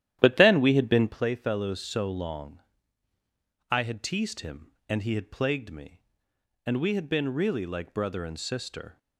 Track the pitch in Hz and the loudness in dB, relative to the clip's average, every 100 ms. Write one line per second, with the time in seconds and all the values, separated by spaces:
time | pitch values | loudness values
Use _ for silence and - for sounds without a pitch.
0 | _ _ 131 - 208 175 131 135 117 117 | _ _ 4 8 8 8 6 4 4 4
1 | 113 - 117 123 120 104 101 95 - 117 | 2 0 -4 -2 -4 -2 -2 -6 -6 -4
2 | 98 92 85 78 73 78 _ _ _ _ | -4 -4 -6 -8 -12 -18 _ _ _ _
3 | _ _ _ _ _ _ _ 123 117 110 | _ _ _ _ _ _ _ -2 -2 -8
4 | - 190 220 - 82 71 80 _ - 107 | -6 -4 -4 -8 -12 -14 -18 _ -4 -4
5 | 104 107 92 - 131 143 107 78 73 85 | -2 -4 -6 -4 -2 -2 -8 -16 -16 _
6 | _ _ _ _ _ _ - 123 180 202 | _ _ _ _ _ _ -4 -2 0 -2
7 | 147 156 143 131 208 139 87 87 82 - | -2 -2 -2 -2 -2 -2 -4 -6 -6 -4
8 | 101 92 85 82 - 123 - - - _ | -4 -4 -8 -8 -8 -8 -8 -14 -16 _
9 | _ | _